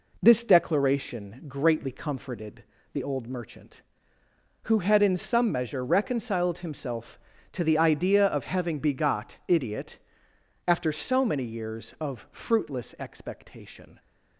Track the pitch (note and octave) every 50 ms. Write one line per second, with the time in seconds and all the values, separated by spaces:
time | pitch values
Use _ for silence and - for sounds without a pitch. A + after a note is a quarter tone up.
0 | _ _ _ - - G#3+ A#3 - - - F3+ F3 E3+ - E3 C#3+ C#3 C3+ C#3 C3+
1 | - - - A2 G#2 G2 G2 B2+ F3+ C#3+ C3 C#3 C#3+ E3 D#3+ D3+ C3+ C3+ - -
2 | - D3+ C#3 B2+ - - B2 G2+ G#2+ G#2+ - - - _ _ _ _ _ _ D3
3 | A#2+ C#3+ C3+ C3 A#2 A#2 C3 B2 A2+ - - G#2 G2+ A#2 - - _ _ _ _
4 | _ _ _ _ _ _ _ _ _ _ _ _ - - A3+ G#3+ E3 G3 G#3+ G#3
5 | G3+ G3 F#3 F3+ - - - A#3 B3 A3 D3+ B2+ B2+ A#2 - C3 B2+ B2 E3 F#3+
6 | G#3+ - B3 A#3 - - G#3 F3+ F3+ F3+ E3+ - - E3 C#3+ - - B2+ A#2+ A2+
7 | - - - - _ _ _ - _ _ - - E3 D#3 D#3 D3+ E3 D#3+ D#3 C#3+
8 | E3+ F#3+ G3 G3+ G3+ F3+ - C#3+ - - F3+ F#3 E3+ F3 D#3 C#3+ B2+ D3+ C#3 B2
9 | D#3 C#3+ A#2 G#2 G#2+ - - - _ - F3+ D#3+ C3+ G#2+ G#2 A#2+ D3+ - - _
10 | _ _ _ _ _ _ _ _ _ _ _ _ _ - F3 - - D#3+ D3 -
11 | - - B3+ C4 C4+ A3 D#3 C#3 B2+ A#2 A2+ A2+ A2 A2 A2 A2+ A2 - - _
12 | D#3+ C#3+ C3 A2 - _ _ - - - A#3 A3 F3 - C#3 B2+ A#2 - - -
13 | C#3 - - - - B2 G#2+ _ - - - A#2 G#2+ - - - F2+ - - -
14 | _ _ _ _ _ _ _